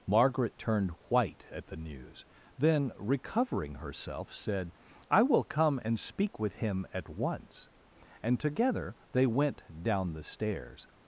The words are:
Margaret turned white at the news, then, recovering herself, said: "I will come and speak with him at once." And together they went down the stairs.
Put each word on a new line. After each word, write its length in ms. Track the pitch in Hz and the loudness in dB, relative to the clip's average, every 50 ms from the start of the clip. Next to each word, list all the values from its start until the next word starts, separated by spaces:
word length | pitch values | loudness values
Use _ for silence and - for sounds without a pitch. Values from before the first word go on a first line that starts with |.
| _ | _
Margaret 520 | - 101 110 123 135 123 - 123 - - | 4 4 6 6 4 4 2 0 0 -2
turned 340 | - - - 110 104 98 90 80 - - - | -4 0 0 2 2 2 0 -2 -8 -4 2
white 360 | 123 123 113 85 73 - - - | 2 2 2 2 -4 -12 -16 -10
at 160 | - 78 - | -10 -10 -8
the 100 | - 82 | -8 -8
news, 480 | 80 80 78 73 67 64 64 - - - - - - - - - | -8 -8 -8 -8 -10 -12 -14 -18 -20 -20 -20 -20 -20 -20 -20 -4
then, 360 | - 131 160 160 147 143 127 - | 2 2 4 4 4 0 -2 -4
recovering 760 | - 107 104 139 135 - - - 220 254 - - 101 78 73 73 | -4 0 0 0 0 -2 -2 0 0 0 0 0 -2 -2 -2 -6
herself, 580 | 67 76 73 71 - - 80 69 76 95 - - | -6 -8 -8 -8 -8 -8 -6 -6 -6 -8 -8 -10
said: 380 | - - 107 101 95 92 85 - - - - - - - _ | -6 -4 -2 -2 -2 -2 -4 -8 -16 -20 -20 -20 -20 -4 _
"I 120 | 147 185 240 | 4 4 4
will 200 | 277 269 151 117 | 4 4 2 2
come 380 | - - 147 160 156 143 127 - | 0 0 2 4 4 2 0 0
and 160 | 113 117 107 | 0 -2 0
speak 400 | - - - - 202 202 - - | -2 -8 -2 -2 -2 -2 0 -2
with 180 | 110 101 - | -2 -2 -2
him 300 | - 120 107 95 95 92 - - | -2 -2 0 0 -2 -4 -2 -6
at 160 | 95 90 - | -6 -6 -6
once." 580 | 80 90 120 165 165 90 - - - - - - _ - - - - - - - - - - | -6 -4 -2 -2 -2 -6 -10 -14 -16 -16 -16 -16 _ -20 -20 -20 -20 -20 -20 -20 -18 -6 0
And 160 | 120 123 120 | 0 0 2
together 560 | - 151 147 180 240 262 202 98 73 85 113 - - _ | 0 -2 0 2 0 2 2 -2 -4 -6 -8 -12 -20 _
they 160 | - 127 135 | 2 4 4
went 360 | 123 113 127 147 147 - - - - 82 80 85 | 4 4 4 2 2 0 -4 -14 -14 -12 -4 0
down 300 | 113 104 98 92 87 78 | 2 2 2 2 0 -2
the 100 | 78 78 | -4 -8
stairs. 640 | - - - 107 107 98 73 62 58 60 - - - - - - | -10 -6 -2 -2 0 0 -2 -6 -10 -14 -18 -20 -20 -20 -20 -20